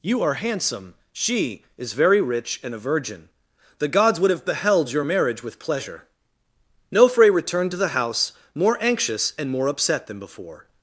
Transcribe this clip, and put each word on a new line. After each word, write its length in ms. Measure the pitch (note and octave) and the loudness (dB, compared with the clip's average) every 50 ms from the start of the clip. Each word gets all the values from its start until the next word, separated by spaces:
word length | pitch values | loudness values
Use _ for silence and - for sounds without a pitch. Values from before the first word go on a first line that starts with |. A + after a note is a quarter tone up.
You 200 | - F3 A#3+ A#3+ F3+ | -2 -2 -2 0 0
are 100 | D3+ C#3 | 0 -2
handsome; 600 | C3 G3+ A#3 A3+ F#3 - - B2 G2+ F#2+ F2+ - _ _ _ _ | -2 -4 -4 -4 -4 -4 -6 -6 -6 -12 -16 -20 _ _ _ _
she 500 | - - - B3 A3+ E3 B2 G2+ - _ _ _ | -6 -4 -2 0 0 -2 -2 -6 -12 _ _ _
is 160 | - B2 A2+ G#2 | -12 -12 -8 0
very 280 | B2 D#3 F3+ G3 G#3 | 2 4 4 6 4
rich 380 | F3 B2 A#2+ A#2+ A#2 - - - - | 4 0 -2 -4 -4 -6 -10 -8 -8
and 100 | B2+ A#2+ | -10 -10
a 60 | G#2+ | -8
virgin; 500 | G#2+ C3 D#3 D#3 C3 G#2+ G#2 E2+ D#2+ _ _ _ _ _ _ _ _ _ _ | -4 -2 -2 -2 -2 -6 -12 -12 -16 _ _ _ _ _ _ _ _ _ _
the 100 | _ D3 | _ -6
gods 320 | D3 - G3 G#3+ A3+ G3 D#3+ | 0 2 4 4 4 4 4
would 120 | F#3 F#3+ | 2 2
have 140 | F3+ D3+ - | 2 0 -2
beheld 460 | F3+ D#3 C3+ F3 G#3 G3+ F3+ D3+ B2 | -4 -4 0 2 2 4 4 2 2
your 140 | B2 D3 C#3+ | -2 -2 0
marriage 400 | C#3+ F#3 G3 D#3 B2 A2+ G#2+ - | 0 0 0 0 0 -2 -4 -8
with 160 | A#2 - _ | -12 -12 _
pleasure." 460 | - - D3+ C3+ A#2 G2 E2+ D#2+ _ _ _ _ _ _ _ _ _ _ _ _ _ _ _ _ _ _ - | -6 -4 -4 -4 -6 -10 -14 -16 _ _ _ _ _ _ _ _ _ _ _ _ _ _ _ _ _ _ 6
Nofré 400 | G3+ B3 B3 B3 A#3 A3+ G#3 G3 | 6 6 6 8 6 6 6 6
returned 380 | F3 - - - F3 F3+ F#3 | 2 -2 -2 -2 -2 -2 -2
to 60 | F3+ | -2
the 120 | F3+ F#3+ E3 | -2 -4 -2
house 420 | C#3 C3 A#2+ A#2 A2+ - - - _ _ _ _ _ | 0 -2 -2 -2 -2 -4 -6 -6 _ _ _ _ _
more 220 | D3+ F3 G#3+ A#3 - | 0 0 2 2 0
anxious 520 | A3 A#3+ B3 - - C3 A2 G#2 - - - | 0 -2 0 0 -2 -4 -4 -4 -4 -6 -6
and 140 | - D3+ C3+ | -6 -6 -4
more 160 | C3 C3 C3 | -2 0 -2
upset 400 | C#3 D3 - - - D#3 C#3+ - | -2 -2 -2 -2 -2 -2 -2 -4
than 120 | - G#2 G2+ | -10 -12 -12
before. 500 | G2 F#2+ - - F#2 E2 D#2 - _ _ _ _ | -12 -14 -14 -16 -16 -16 -16 -20 _ _ _ _